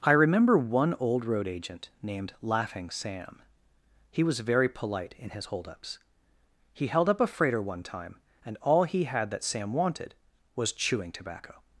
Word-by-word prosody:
I 145 - +6
remember 195 +10 +7
one 130 +4 +2
old 125 -1 -1
road 105 -4 -1
agent 90 -1 -9
named 100 -2 -7
Laughing 110 -5 -2
Sam. 95 -1 -9 0.7
He 160 - +1
was 160 -7 +1
very 120 +3 +3
polite 105 -7 -7
in - - -12
his - - -9
holdups. - - -10 0.7
He 140 - -3
held 165 +5 +3
up 205 +3 +3
a 245 - +5
freighter 130 - +1
one 95 -3 -7
time - - -12 0.3
and 110 -1 -11
all 160 +6 +6
he 180 +2 -1
had 125 -8 -2
that 100 - -7
Sam 105 -2 -3
wanted 175 +2 -2 0.4
was 115 -2 -1
chewing 105 -7 -1
tobacco. - - -13
115 Hz, 170 wpm, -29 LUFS, 100-155 Hz, 0.7 s, remember